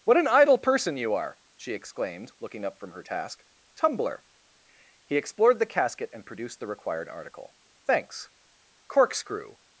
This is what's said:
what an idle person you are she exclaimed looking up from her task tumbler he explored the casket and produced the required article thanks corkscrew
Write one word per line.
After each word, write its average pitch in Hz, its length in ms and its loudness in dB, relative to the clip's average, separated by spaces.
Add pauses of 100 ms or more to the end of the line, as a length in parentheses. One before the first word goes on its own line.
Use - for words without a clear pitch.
what 240 140 6
an 339 100 4
idle 277 300 8
person 254 400 0
you 113 160 0
are 80 260 -4 (160)
she - 180 -10
exclaimed 101 680 -8
looking 107 260 -10
up 95 140 -6
from 95 120 -14
her 90 120 -16
task - 420 -10 (300)
tumbler 170 500 -2 (800)
he 143 100 -4
explored 208 440 2
the 220 60 2
casket 123 460 -2
and 110 140 -16
produced 113 340 -12
the 117 80 -8
required 85 400 -6
article 78 480 -16 (300)
thanks - 460 -2 (560)
corkscrew 92 720 0 (240)